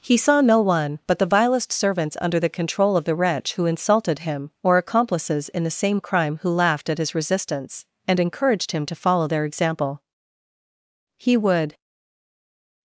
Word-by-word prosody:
He 245 - +4
saw 290 +5 +4
no 225 -4 +6
one 165 -8 +1
but 180 - 0
the 195 - +2
vilest 235 +6 +2
servants 185 -8 -1
under 175 -1 0
the 170 0 0
control 185 +4 0
of 165 - -2
the 165 - 0
wretch 170 -4 -1
who 175 -2 -1
insulted 165 -1 +1
him, 145 -4 -6
or 180 -1 +5
accomplices 175 -8 -1
in 175 - -4
the 165 - -2
same 200 +4 -1
crime 165 -5 -1
who 180 - -2
laughed 170 -3 +1
at 160 - -1
his 160 -2 -3
resistance 160 -4 -4 0.2
and 185 -1 +2
encouraged 205 +5 0
him 150 -3 -4
to 170 - -6
follow 180 -1 +1
their 150 -1 -1
example. 150 -3 -3 1.2
He 245 -1 +2
would 175 -8 0
175 Hz, 170 wpm, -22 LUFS, 155-195 Hz, 1.2 s, no